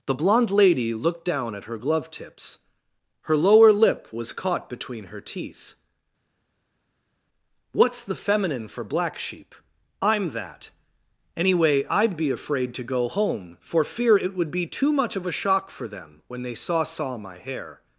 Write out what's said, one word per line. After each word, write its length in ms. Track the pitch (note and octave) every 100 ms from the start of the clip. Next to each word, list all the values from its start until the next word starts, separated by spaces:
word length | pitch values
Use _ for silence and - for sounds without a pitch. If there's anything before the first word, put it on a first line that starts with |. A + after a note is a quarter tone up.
| -
The 80 |
blonde 340 | C3 F3 A3+ A3
lady 460 | G3+ G3 C#3+ A2+
looked 300 | A2+ D3+ E3+
down 280 | - C#3+ A#2
at 120 | G2+
her 120 | G2+ A2+
glove 340 | B2+ D#3+ -
tips. 480 | - G#2+ - - - _ _ _ _ _ _
Her 140 | - D#3
lower 340 | F3 A3 A3
lip 380 | G#3 G#3+ - -
was 200 | A2+ A2+
caught 380 | - F#3+ D3 -
between 360 | A#2+ - A#2 F#2
her 140 | G#2
teeth. 540 | - F#3+ A2 - - - _ _ _ _ _ _ _ _ _ _ _ _ _ _ _ _ _ _ _
"What's 320 | D3+ A#3+ -
the 140 | - E3+
feminine 500 | - G#3 F#3+ C3 A2
for 160 | -
black 340 | G#2 D#3+ E3+ -
sheep? 380 | - E2+ - - _ _ _ _
I'm 280 | G3+ G#3+ F#3
that. 400 | A2+ F2+ D2 - _ _ _ _ _ _ -
Anyway, 500 | F#3+ F3+ D#3+ C#3+ C3+
I'd 280 | F3 A3 D#3
be 140 | D3+
afraid 420 | A#2+ - C#3 B2+
to 180 | A#2 A#2+
go 180 | B2+ A#2+
home 480 | G3 G#3 A#2 F2 F2
for 240 | - E3
fear 320 | C#3+ - A#3+ G3+
it 180 | F3+
would 160 | F#3 D#3+
be 160 | F3+
too 280 | F3 - C#4+
much 240 | D4 A#3+ G3
of 100 | F3
a 60 |
shock 360 | D#3+ G3+ F#3+ -
for 200 | - A#2
them 340 | G2 E2 D2+ _
when 140 | B2
they 120 | B2
saw 300 | A2+ - E3
saw 340 | D3+ - C#3 A#2+
my 200 | G2+ F2+
hair. 440 | C3 B2+ E2 D2 _